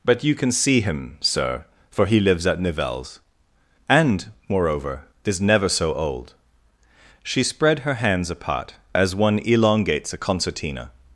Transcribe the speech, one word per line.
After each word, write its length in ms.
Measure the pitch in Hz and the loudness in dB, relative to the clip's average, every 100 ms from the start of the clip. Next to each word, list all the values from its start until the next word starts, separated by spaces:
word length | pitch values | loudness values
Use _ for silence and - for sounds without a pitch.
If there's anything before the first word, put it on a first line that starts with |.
"But 200 | - 120 | 2 2
you 120 | 147 | 2
can 160 | 143 127 | 0 0
see 300 | 120 139 127 | 0 2 2
him, 360 | 98 73 64 - | 2 -4 -8 -6
sir, 460 | - 76 65 62 - _ _ | -4 -2 -4 -6 -12 _ _
for 140 | - | -2
he 140 | 98 113 | 2 4
lives 280 | 98 87 90 | 4 2 0
at 120 | 85 | 0
Nivelles, 600 | 90 80 67 62 64 - _ _ _ _ _ _ - | -2 -2 -4 -6 -10 -20 _ _ _ _ _ _ 2
and, 380 | 139 156 95 - - - | 2 4 0 -4 -20 -4
moreover, 560 | 98 82 73 69 67 - _ | 0 0 -2 -6 -10 -14 _
is 140 | - 90 | -6 0
never 300 | 101 107 95 | 2 4 2
so 240 | - 82 | 0 -2
old." 400 | 73 78 62 60 _ _ _ _ _ _ _ - _ | -2 -4 -6 -12 _ _ _ _ _ _ _ -20 _
She 200 | - - | -4 -2
spread 360 | 123 - 156 156 | -2 0 0 2
her 160 | 147 | -2
hands 340 | 120 113 90 85 | -2 0 0 -2
apart 440 | 85 - 67 - - _ | -6 -4 -4 -6 -18 _
as 200 | 92 95 | 0 0
one 240 | 92 107 104 | 2 2 2
elongates 760 | - 117 110 107 87 76 - | 2 4 4 4 0 -2 -6
a 40 | 87 | -8
concertina. 760 | - 90 - - 80 65 60 _ _ | -4 -2 -4 -6 -8 -10 -14 _ _